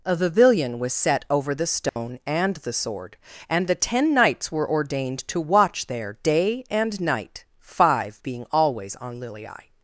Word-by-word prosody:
A 180 -1 -1
pavilion 180 - +4
was 125 +1 -3
set 140 - +1
over 145 0 0
the 165 +4 -3
stone 120 -5 -3
and 175 +7 -1
the 130 -7 -8
sword, - - -5 0.3
and 175 +3 0
the 180 - +2
ten 275 - +1
knights 235 -3 +3
were 155 -2 -2
ordained 135 -4 -3
to 170 - -3
watch 195 +3 +3
there 115 -5 -7
day 190 +11 +1
and 215 -1 -1
night, 130 - -3
five 105 0 +1
being 120 -2 -9
always 130 -11 0
on 120 -1 -12
lilii. 110 -2 -13
150 Hz, 165 wpm, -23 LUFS, 125-180 Hz, 0.3 s, pavilion